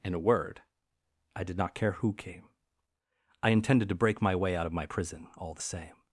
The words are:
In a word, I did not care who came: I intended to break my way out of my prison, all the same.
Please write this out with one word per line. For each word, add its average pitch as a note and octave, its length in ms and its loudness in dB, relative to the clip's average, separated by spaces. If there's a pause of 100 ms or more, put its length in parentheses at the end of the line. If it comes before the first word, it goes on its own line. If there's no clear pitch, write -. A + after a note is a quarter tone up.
In F#2+ 100 -4
a F2 60 -2
word, F#2+ 420 0 (720)
I G2 80 -4
did F2 140 -6
not F2+ 180 0
care G#2 180 0
who G#2+ 200 -2
came: - 360 -14 (920)
I A2+ 60 6
intended A2 400 4
to G2+ 60 2
break G#2+ 260 2
my F#2+ 140 4
way F#2 200 2
out E2+ 120 -2
of E2 80 -4
my D#2 140 -2
prison, D#2 520 -6
all E2 180 -10
the - 80 -12
same. E2 340 -10 (180)